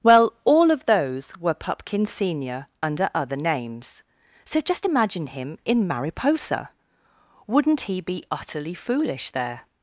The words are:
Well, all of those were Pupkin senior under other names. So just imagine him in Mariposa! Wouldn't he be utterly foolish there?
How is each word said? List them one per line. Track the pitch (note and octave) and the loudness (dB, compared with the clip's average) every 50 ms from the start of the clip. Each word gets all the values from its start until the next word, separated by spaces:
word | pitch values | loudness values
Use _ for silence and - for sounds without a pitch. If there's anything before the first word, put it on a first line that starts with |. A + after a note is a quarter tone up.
| - | 8
Well, | A3+ A#3 A#3 A#3 A3+ _ _ _ | 8 8 8 8 4 _ _ _
all | - D4 D#4+ E4+ D#4+ | 4 6 6 6 6
of | D#4+ C4 - | 4 2 2
those | - A3 F#3 C#3+ C3 C3 C3+ - - - F3+ | 2 2 2 2 0 -4 -6 -8 -10 -14 -4
were | E3+ F3 D#3 | -2 -2 -2
Pupkin | _ - F#3 - - - - - G3+ G#3+ | _ -4 -6 -6 -6 -6 -6 -2 -2 -2
senior | G3+ - - G3+ F#3 E3 D3 C3+ B2+ B2 C3 C#3+ _ _ _ | -2 -2 -2 -2 -2 -2 -4 -4 -6 -6 -8 -10 _ _ _
under | - D#3 D3+ D3+ F#3 - - | -4 -4 0 -2 -2 -2 0
other | E3+ C#3+ B2+ C#3 | -2 -2 -2 -4
names. | C#3 D3+ E3 D#3 B2+ A#2+ A#2 A#2 A#2 A#2+ - - - _ _ _ _ _ _ _ _ _ | -2 -2 -2 -2 -2 -4 -8 -10 -10 -10 -10 -12 -12 _ _ _ _ _ _ _ _ _
So | - - D#4 | -4 -4 -2
just | D4+ - F4+ - - | 0 0 -4 -2 0
imagine | F#4+ D#4+ B3+ A3 G3 - F3 D#3 | 0 2 2 0 0 -2 -6 -8
him | C3+ - C#3 B2+ C#3 D#3+ _ _ | -8 -8 -10 -10 -10 -12 _ _
in | - A#3+ A#3+ G#3 F3 | 0 2 2 2 0
Mariposa! | C#3+ A#2 C3 D#3+ - - - C#4 D#4+ D#4 - - B2 - - - _ _ _ _ _ _ _ _ _ _ _ _ _ _ _ - | -2 -2 -4 -6 -6 -2 0 0 0 0 -2 -4 -4 -4 -6 -12 _ _ _ _ _ _ _ _ _ _ _ _ _ _ _ 0
Wouldn't | G#3+ C#4+ C4+ D#4 D#4 C#4+ | 0 2 2 2 0 0
he | - - F#3+ F#3 | -2 -4 -6 -6
be | E3+ - F#3 F3+ - _ | -4 -6 -8 -8 -6 _
utterly | D3+ D3 - - - D3+ D3 D#3+ F3 | -8 -8 -8 -8 -8 -8 -8 -8 -10
foolish | - - - B3 C#4+ D#4+ G3+ C3+ B2+ - | -8 -4 -2 -2 0 0 -2 -4 -6 -8
there? | - - C3+ B2 A#2+ A#2+ B2 - _ _ _ | -6 -6 -6 -6 -6 -8 -12 -16 _ _ _